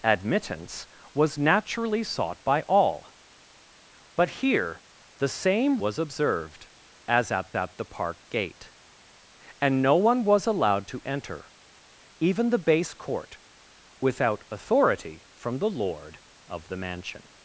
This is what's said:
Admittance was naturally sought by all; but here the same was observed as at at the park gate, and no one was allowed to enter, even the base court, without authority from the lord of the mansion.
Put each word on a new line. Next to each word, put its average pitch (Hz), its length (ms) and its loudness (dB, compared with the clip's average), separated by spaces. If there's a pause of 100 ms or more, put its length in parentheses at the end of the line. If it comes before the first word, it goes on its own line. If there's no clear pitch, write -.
Admittance 104 840 -2 (260)
was 147 240 0
naturally 214 640 0
sought 87 420 -4
by 143 200 2
all; 156 480 2 (1040)
but - 260 0
here 110 400 0 (380)
the 139 80 0
same 233 500 0
was 104 220 -2
observed 123 680 -4 (400)
as 120 200 2
at 95 240 -4
at 92 240 -4
the 110 80 -6
park - 440 -8
gate, - 420 -6 (880)
and 135 220 2
no 139 140 6
one 233 260 4
was 202 240 4
allowed 107 400 2
to - 180 -10
enter, 113 480 -8 (680)
even 190 320 2
the 220 140 0
base 160 280 4
court, - 460 -8 (600)
without 123 520 2
authority 107 800 0
from 120 260 -6
the 202 140 -2
lord 80 480 -4 (280)
of 85 200 -10
the 92 100 -6
mansion. 90 500 -10 (180)